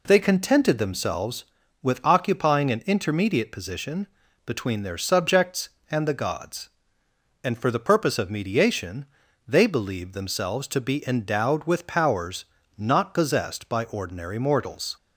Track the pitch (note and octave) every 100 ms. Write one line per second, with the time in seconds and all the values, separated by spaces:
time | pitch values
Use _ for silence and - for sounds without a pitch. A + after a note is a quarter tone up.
0 | - G3 G3 F#3+ - D4 B3+ A#2 G2+ F2+
1 | G#2+ E2+ G#2+ - - _ _ _ C3 B2+
2 | D3 F3 F#3+ F#3 D#3 C#3+ C#3+ A2+ - G3+
3 | - D#3 G#3+ D3+ G#2+ - F#2+ F2+ - E3+
4 | G3+ _ _ _ - B2+ C3 G#2+ G2 E2
5 | - F#3 E3+ F#3 F3+ - - _ _ D#3
6 | D3+ C3+ G2 - - - - _ _ _
7 | _ _ _ _ C3 A#2 B2+ A#2 A#2 A3
8 | D#3 C3 F#2 G#2 F#2+ A2 A3 - F2 A2+
9 | C#3+ _ _ _ - C#3+ A3+ D3+ G2 F#2+
10 | F2+ G2 G2 - F#2 A#2 C#3 C#3 A#2+ C#3+
11 | C3 B2 G2+ G#2 A#2 D#3 D#3+ F3 - E3+
12 | D#3 G2+ F2 F2+ - _ _ - G#2+ D3+
13 | F#3+ - D3+ C#3 E2 - - A#2 A2+ G#2+
14 | F2+ F2+ E2+ A2 C3+ C#3 G2 D#2 - -
15 | _